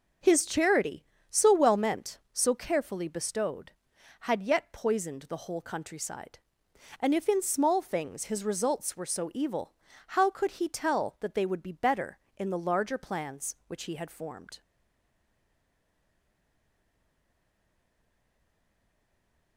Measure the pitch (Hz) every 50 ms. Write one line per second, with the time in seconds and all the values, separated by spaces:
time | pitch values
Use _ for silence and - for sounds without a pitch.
0 | _ _ _ _ - 381 339 302 - - - 302 320 359 403 285 - 151 151 160
1 | _ _ _ _ _ _ - - - 427 415 330 294 240 208 202 214 220 165 -
2 | - - - - _ _ _ - - 247 247 - - - 349 294 - - 202 180
3 | 175 160 151 170 - - - 220 214 175 131 90 90 - _ _ _ _ _ _
4 | - - - _ - - 233 208 190 220 294 330 - _ - - - 220 220 220
5 | 170 165 139 139 - - 165 160 - - 175 170 - - - 160 156 - 160 151
6 | - - 123 123 - - - - _ _ _ _ _ _ _ _ - - - -
7 | - 269 294 330 - - 415 392 370 - - 277 285 311 349 381 - - - 170
8 | 156 123 87 - - - 220 202 196 214 202 180 214 269 - - - - - 185
9 | 180 - - - 170 170 - 254 285 294 196 147 90 - _ _ _ _ - -
10 | - - - 359 381 392 - - 403 381 - - 349 320 - - - 320 294 214
11 | 131 101 _ _ - 196 _ 208 196 185 185 170 - 185 170 _ - 254 269 202
12 | 147 - - _ _ _ _ - 202 196 185 175 170 180 175 185 208 208 262 254
13 | - - 196 170 151 143 135 143 - - - _ _ _ 170 - - - 165 147
14 | 170 160 - - 160 156 127 92 87 - - - _ _ _ _ _ _ _ _
15 | _ _ _ _ _ _ _ _ _ _ _ _ _ _ _ _ _ _ _ _
16 | _ _ _ _ _ _ _ _ _ _ _ _ _ _ _ _ _ _ _ _
17 | _ _ _ _ _ _ _ _ _ _ _ _ _ _ _ _ _ _ _ _
18 | _ _ _ _ _ _ _ _ _ _ _ _ _ _ _ _ _ _ _ _
19 | _ _ _ _ _ _ _ _ _ _ _